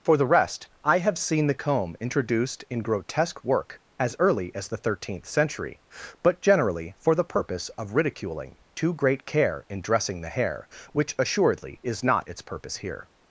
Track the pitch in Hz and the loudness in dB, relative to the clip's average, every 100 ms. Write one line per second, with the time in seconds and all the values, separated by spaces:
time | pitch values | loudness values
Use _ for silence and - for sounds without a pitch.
0 | - 151 131 165 - - - _ 147 175 | 4 4 6 4 4 -4 -16 _ 2 4
1 | 185 175 - 156 147 135 - 135 87 - | 2 -2 0 2 2 0 0 0 -2 -4
2 | 123 143 117 113 131 - - 120 113 104 | -2 -2 2 0 0 -4 -8 -6 -2 -2
3 | 87 - 170 - 120 123 - - _ - | -2 -2 -2 -2 0 0 0 -18 _ -4
4 | 123 - 185 117 90 98 - 110 117 101 | -4 2 2 2 -2 -8 -8 -4 -2 -4
5 | - 90 - - 151 - 73 - _ - | -6 -10 -2 0 0 -2 -10 -10 _ -18
6 | - - 170 180 196 190 113 85 82 - | -18 2 2 4 4 6 4 -2 -8 -2
7 | - 165 170 104 - 90 - - 104 117 | 2 2 2 -2 -2 -6 -6 -10 -2 0
8 | 160 - 95 78 67 - _ - 160 165 | 0 -4 -8 -6 -10 -16 _ -4 -2 2
9 | 135 135 - 147 117 71 - 98 90 110 | 0 0 -2 0 0 -2 -8 -8 0 0
10 | - 90 82 127 104 60 - - - 143 | 2 -6 -6 -2 -2 -4 -12 -20 -4 -2
11 | 147 - 127 - 165 - 69 - 127 110 | -2 -2 -2 4 2 2 -6 -8 -6 -2
12 | 123 104 - 87 - - - - 98 73 | 2 0 -2 -16 -12 -12 -10 -8 -8 -10
13 | - _ _ | -14 _ _